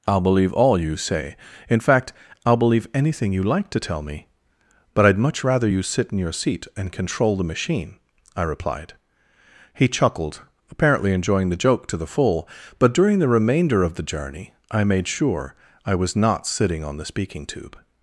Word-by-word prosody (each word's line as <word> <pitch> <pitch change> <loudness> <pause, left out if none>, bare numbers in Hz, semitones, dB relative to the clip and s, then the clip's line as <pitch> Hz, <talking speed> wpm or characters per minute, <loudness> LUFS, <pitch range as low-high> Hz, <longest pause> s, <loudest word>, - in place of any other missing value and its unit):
"I'll 100 -2 +3
believe 95 0 +3
all 95 - +4
you 80 -2 -4
say. - - -4 0.3
In 115 - +4
fact 130 +1 +3 0.3
I'll 120 0 +5
believe 115 -2 +2
anything 140 -7 0
you 95 0 -1
like 195 - 0
to - - -2
tell 75 - -6
me, 75 0 -12 0.7
but 105 - +6
I'd 100 -1 +6
much 140 +7 0
rather 130 -4 +2
you 95 -2 +1
sit 120 +3 -2
in 100 - -2
your 85 -3 -3
seat - - -4
and 95 -3 -7
control 100 +4 -1
the 90 -4 -3
machine," - - -4 0.4
I - - -1
replied. - - -6 0.8
He - - +3
chuckled, 80 -2 -1 0.3
apparently 100 -1 +2
enjoying 95 0 +1
the 90 0 -3
joke - - +2
to - - -4
the - - -7
full, - - 0 0.3
but 125 -1 +5
during 200 +2 +4
the 150 -7 +3
remainder 120 - +3
of 85 -1 -1
the 75 - -8
journey 70 -3 -9 0.2
I 105 -2 +1
made 95 -3 +1
sure - - -2 0.3
I 100 - 0
was 90 0 -1
not 110 +1 +1
sitting 85 -7 -1
on 75 -1 -8
the 75 +1 -10
speaking 95 -8 -7
tube. - - -13
100 Hz, 190 wpm, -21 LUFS, 90-120 Hz, 0.8 s, but